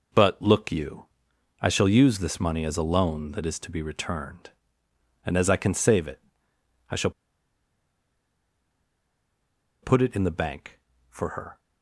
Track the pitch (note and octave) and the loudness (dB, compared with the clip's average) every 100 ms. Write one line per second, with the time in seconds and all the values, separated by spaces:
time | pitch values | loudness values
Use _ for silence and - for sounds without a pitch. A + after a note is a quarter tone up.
0 | _ - G2 - G2+ G#2 - D#2+ C#2+ - | _ 4 4 4 4 4 2 -6 -6 -12
1 | - _ _ _ _ _ - - G2 A2 | -20 _ _ _ _ _ -2 2 4 6
2 | C#3 G2+ E2+ - E2+ D#2+ D#2+ D#2 D#2+ F2 | 4 2 -6 -4 -4 -2 -4 -4 0 2
3 | F2+ D#2 D2+ C#2+ D#2+ - - E2 D#2 D2+ | 0 -2 -8 -6 -6 -8 -10 -8 -8 -8
4 | - E2+ C#2+ E2+ - _ _ _ _ _ | -8 -6 -8 -16 -20 _ _ _ _ _
5 | _ _ - F2+ F#2 F#2 G#2 F2 - G#2 | _ _ -2 0 2 2 0 2 4 2
6 | D2 C2+ _ _ _ _ _ _ _ - | 0 -14 _ _ _ _ _ _ _ -4
7 | - - _ _ _ _ _ _ _ _ | -4 -6 _ _ _ _ _ _ _ _
8 | _ _ _ _ _ _ _ _ _ _ | _ _ _ _ _ _ _ _ _ _
9 | _ _ _ _ _ _ _ _ - B2+ | _ _ _ _ _ _ _ _ 2 2
10 | B2+ G2+ F#2 D#2+ D#2+ C#2+ - _ _ _ | 2 0 -2 -2 -6 -6 -18 _ _ _
11 | _ - E2 - - - _ _ | _ -8 -6 -6 -12 -18 _ _